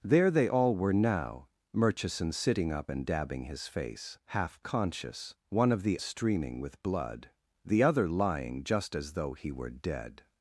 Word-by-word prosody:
There 180 Hz, +6 st, +7 dB
they 160 Hz, -2 st, +5 dB
all 125 Hz, -2 st, +5 dB
were 95 Hz, +1 st, +1 dB
now 105 Hz, -2 st, +1 dB, 0.3 s
Murchison 110 Hz, -6 st, +1 dB
sitting 95 Hz, -4 st, +1 dB
up 75 Hz, 0 st, -5 dB
and 70 Hz, -1 st, -4 dB
dabbing 70 Hz, -4 st, -3 dB
his -, -, -8 dB
face, -, -, -7 dB
half -, -, -4 dB
conscious, -, -, -4 dB
one 120 Hz, +4 st, +5 dB
of 110 Hz, -6 st, +2 dB
the 100 Hz, -5 st, +1 dB
streaming 80 Hz, -, -1 dB
with 70 Hz, +1 st, -10 dB
blood, -, -, -4 dB, 0.3 s
the 105 Hz, +4 st, +4 dB
other 145 Hz, -, +5 dB
lying 75 Hz, -8 st, -1 dB
just -, -, -1 dB
as 75 Hz, +1 st, -5 dB
though 75 Hz, -5 st, -3 dB
he 75 Hz, -, -8 dB
were 65 Hz, -3 st, -8 dB
dead. 60 Hz, +2 st, -7 dB
85 Hz, 165 wpm, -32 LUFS, 70-115 Hz, 0.3 s, There